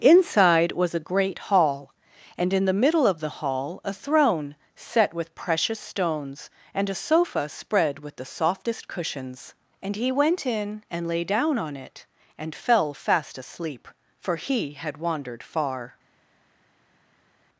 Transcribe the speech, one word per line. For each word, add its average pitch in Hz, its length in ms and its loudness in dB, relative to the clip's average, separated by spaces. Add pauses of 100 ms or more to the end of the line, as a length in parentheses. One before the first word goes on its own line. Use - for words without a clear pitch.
Inside 196 680 8
was 175 240 0
a 156 140 -2
great 190 280 0
hall, 143 560 0 (420)
and 180 180 0
in 190 120 2
the 190 160 2
middle 302 240 4
of 175 140 2
the 151 180 -6
hall 139 460 -4
a 196 100 -6
throne 202 600 0 (200)
set - 380 0
with 165 220 -6
precious 185 440 -2
stones 151 720 -4 (240)
and 196 160 -2
a 190 60 -4
sofa 302 520 0
spread 156 520 0
with 147 160 -14
the 131 100 -10
softest - 600 -2
cushions. 131 680 -8 (260)
And 196 160 -6
he 240 160 -2
went 285 360 0
in 214 420 -6
and 170 180 -4
lay 170 160 -2
down 240 360 0
on 147 180 -6
it, - 300 -16 (280)
and 156 200 -8
fell 175 400 2
fast - 420 -2
asleep, 151 500 -10 (320)
for 170 180 -4
he 170 360 -4
had 147 240 -8
wandered 147 460 -6
far. 131 500 -4 (1700)